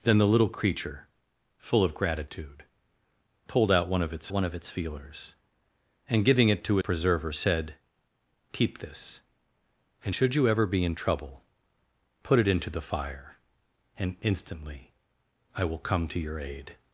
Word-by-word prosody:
Then 115 -3 +6
the 105 -1 +6
little 110 0 +5
creature, - - -3 0.5
full - - +2
of - - +1
gratitude, 75 -2 -5 0.8
pulled 110 -5 +3
out 90 -2 +5
one 90 0 0
of 85 -1 -3
its 80 0 -8
one 100 -1 0
of 90 -1 -3
its 85 0 -9
feelers, 80 -3 -8 0.7
and 110 -3 +3
giving 125 -4 +7
it 105 -4 +2
to 100 -2 +2
preserver, 85 -3 +1
said, 80 -1 0 0.8
"Keep - - -1
this, - - -9 0.8
and 95 - -3
should 130 +7 +2
you 140 -4 +4
ever 110 0 +4
be 95 -2 0
in 85 -2 -1
trouble, - - -4 0.8
put 135 - +5
it 110 - +4
into 90 -3 +1
the - - -5
fire, 70 0 -7 0.6
and 90 -1 -4
instantly 75 - -5 0.6
I 95 - -2
will 80 -2 -3
come 85 -3 -1
to 90 - -5
your 80 -1 -6
aid." 70 -1 -11
90 Hz, 155 wpm, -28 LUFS, 80-105 Hz, 0.8 s, giving